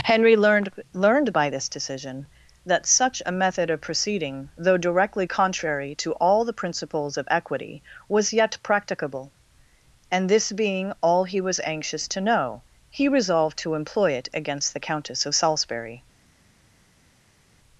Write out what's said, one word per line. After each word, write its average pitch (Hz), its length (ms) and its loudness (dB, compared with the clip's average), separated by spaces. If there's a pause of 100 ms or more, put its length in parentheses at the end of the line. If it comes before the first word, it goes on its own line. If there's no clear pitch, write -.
Henry 226 320 6
learned 208 360 4 (220)
learned 220 380 4
by 147 200 2
this 135 180 -6
decision, 135 560 -10 (400)
that 175 220 2
such - 360 2
a 180 100 -4
method 185 360 0
of 160 140 -2
proceeding, 147 720 -4
though 180 220 4
directly 180 480 2
contrary 156 720 -2
to - 180 -4
all 202 320 4
the 233 100 -6
principles 151 640 -6
of 139 120 -6
equity, - 520 -4 (260)
was 208 240 2
yet 220 300 2
practicable; 147 680 -4 (800)
and 185 200 0
this 214 220 2
being 196 380 -2 (120)
all 175 220 4
he 185 180 -2
was 185 180 -2
anxious 156 480 -6
to - 120 -6
know, 156 420 0 (260)
he 277 200 0
resolved 180 500 2
to 160 160 -4
employ 156 380 0
it 127 200 -6
against 147 400 -4
the 143 80 -8
countess 147 460 -6
of 143 80 -4
Salisbury. 120 680 -2 (1800)